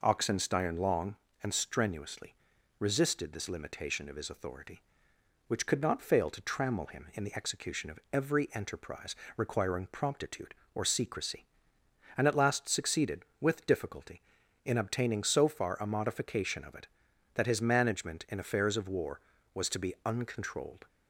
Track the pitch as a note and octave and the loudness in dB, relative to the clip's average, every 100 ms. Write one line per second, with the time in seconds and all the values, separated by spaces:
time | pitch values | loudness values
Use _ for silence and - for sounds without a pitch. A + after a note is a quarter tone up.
0 | G#2+ G#2 - G2 - F#2 F2+ E2+ G2 E2+ | 4 4 2 0 2 0 0 0 2 2
1 | F#2 G#2 _ _ G#2 - - - A2 D#2+ | -2 -8 _ _ -4 -2 -2 0 0 -2
2 | D2 - - _ _ _ _ _ G#2 G#2+ | -10 -14 -16 _ _ _ _ _ 0 4
3 | D#3+ - D#2+ D#2 - E2+ D2 - D2+ - | 2 2 -6 -6 -6 -6 -6 -8 -4 -4
4 | C#2+ C#2+ D2+ - C#2+ C2 - - _ _ | -6 -8 -10 -8 -10 -10 -16 -18 _ _
5 | _ _ _ _ _ A#2 - C#3 D#3 C4+ | _ _ _ _ _ -2 2 2 4 0
6 | - C3 D#2 - - - C3 G#2+ D2 D2 | 4 4 4 -4 -6 -2 0 0 -4 -10
7 | D2 - G2+ - - - - D#2+ - D#2 | -12 -6 -6 -4 -6 -6 -6 -6 -8 -12
8 | _ C#3 C#3 D3 C#3+ A2+ G2+ - - - | _ -2 2 0 0 -4 -6 -8 -10 -10
9 | - - - - A2 - F#2 F2+ F#2 - | -10 -12 -10 -2 0 2 2 0 -4 -2
10 | C#3+ C#3 F2+ - - - _ - - - | -2 -2 -10 -10 -14 -16 _ -2 0 0
11 | A#2 - - - _ _ _ _ _ _ | 0 -4 -8 -8 _ _ _ _ _ _
12 | - - C#3+ C#3+ C#3 - - - - - | -10 2 4 6 4 4 -2 -2 0 2
13 | D3 D2 - _ D3+ - - C3+ - D2 | 0 -2 -12 _ 0 0 4 4 2 -10
14 | - F2 _ _ _ _ - A#2 G2+ - | -14 -18 _ _ _ _ 0 0 0 2
15 | B2 G#2+ - - D3+ - F2+ - G#2 G#2+ | 2 2 4 4 4 2 -4 -2 -2 0
16 | A2 - - A2+ F#2+ - C#2+ - - _ | -2 -4 -2 -2 -2 -4 -8 -16 -18 _
17 | _ _ _ - A#2 A2 A#2 A#2+ A#2+ G2 | _ _ _ 0 2 4 6 6 6 2
18 | F2 D#2+ - G2+ - G#2 G#2 G#2+ F#2+ F#2+ | -4 -10 -8 -8 0 2 4 2 -2 -2
19 | D2+ C#2+ _ _ _ F#2+ F2+ F#2+ F#2 - | -2 -6 _ _ _ -4 -2 0 -2 -2
20 | A2 A#2 A#2 - G2 - D2 - - _ | -2 -2 -4 -6 -6 -6 -8 -12 -20 _